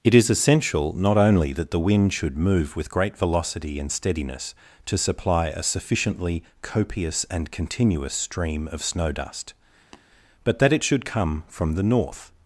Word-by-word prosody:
It 120 -1 +6
is 115 -2 +8
essential 140 - +3
not 100 +3 +3
only 95 -9 +5
that 85 +5 -5
the 85 - -1
wind 100 +3 +4
should 80 -7 -3
move 80 -2 +1
with 75 -2 -6
great 95 +2 -1
velocity 85 -4 -2
and 70 0 -6
steadiness 75 -6 -4 0.3
to - - -1
supply 85 -3 0
a - - -8
sufficiently 85 -2 -1 0.2
copious 100 -6 -2
and 80 -3 -6
continuous 85 - -1
stream 80 -3 -3
of - - -9
snow 80 -3 -1
dust, 70 - -9 0.9
but - - 0
that 140 +2 +6
it 155 - +3
should 140 -5 +2
come 80 -7 -3
from 80 -2 -3
the 95 - -1
north. 115 -7 0
85 Hz, 165 wpm, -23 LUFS, 80-100 Hz, 0.9 s, is